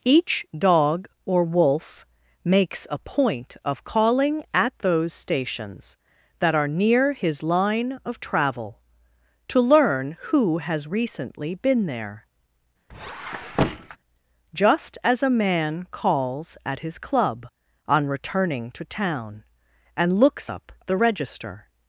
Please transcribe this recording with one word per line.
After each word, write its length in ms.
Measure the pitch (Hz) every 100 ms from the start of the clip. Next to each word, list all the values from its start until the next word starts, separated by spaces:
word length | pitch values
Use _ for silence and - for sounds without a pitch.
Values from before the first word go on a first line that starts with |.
Each 420 | 247 302 - - - 151
dog 500 | 190 165 147 175 196 _ -
or 180 | 180
wolf 600 | 170 175 151 143 - - - _ _ _
makes 460 | 170 190 185 - -
a 80 | 143
point 600 | - - 254 127 123 - 139
of 180 | 139
calling 600 | - 226 220 254 285 302 -
at 240 | 175 226 _
those 320 | 190 165 165
stations 840 | - - 139 127 - 104 95 - - _ _ _ _
that 160 | 170 156
are 140 | 147
near 420 | 160 214 240 277
his 320 | 277 170 147
line 560 | 160 175 202 220 247 269 -
of 140 | 240
travel 600 | - 180 143 127 107 - _ _ _ _ _ _ -
to 120 | 262
learn 560 | 240 302 240 135 135 165 -
who 320 | 302 208 160
has 280 | 147 160 147
recently 680 | 208 151 - 123 - 151
been 320 | 185 269 254 185
there, 400 | 120 104 107 _ _ _ _ _ _ _ - - - - - - - - - - - _ _ _ _ _
just 460 | 151 208 311 - -
as 200 | - 247
a 60 | 269
man 560 | 240 196 175 156 160 180
calls 720 | - 208 147 127 135 170 -
at 180 | 135 135
his 180 | 160 -
club 480 | - 262 175 117 117 _ _ _ -
on 180 | 151
returning 640 | 143 139 - 190 185 131 117
to 120 | -
town 600 | 160 - 196 143 110 107 _ _ _ _ _ -
and 160 | 175
looks 380 | 190 277 - -
up 240 | 92 - - -
the 100 |
register. 720 | 185 233 208 135 - 110 95 _ _